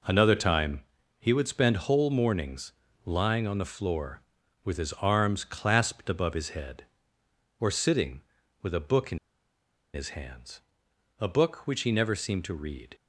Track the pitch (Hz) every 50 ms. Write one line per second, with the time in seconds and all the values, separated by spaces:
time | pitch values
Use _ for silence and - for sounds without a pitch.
0 | - - 95 101 110 110 104 - - 95 82 78 78 73 71 69 - _ _ _
1 | _ _ _ _ - 120 120 143 139 - - - 131 120 113 98 - - 139 143
2 | 147 147 143 127 120 117 107 87 73 67 67 67 - - _ _ _ _ _ _
3 | _ - 85 87 98 110 110 117 113 101 101 101 92 - - - 101 92 85 78
4 | 71 67 69 - _ _ _ _ _ _ _ _ _ 101 87 87 82 76 - -
5 | - 98 104 107 104 104 101 98 - - - - - 107 107 117 113 - - -
6 | - - 90 87 90 85 80 82 78 - - 80 71 65 65 - - _ _ _
7 | _ _ _ _ _ _ _ _ _ _ _ _ 113 104 - - - 160 165 127
8 | 82 67 64 69 _ _ _ _ _ _ _ _ - 95 85 85 76 - 131 131
9 | 131 - 92 80 _ _ _ _ _ _ _ _ _ _ _ _ _ _ - 71
10 | 69 - - 80 69 62 62 62 62 - - - _ _ _ _ _ _ _ _
11 | _ _ _ _ 110 98 87 139 160 165 - - - 143 139 - - 123 110 107
12 | 113 107 107 - - - 101 92 82 - 87 76 76 76 71 64 57 - - _
13 | _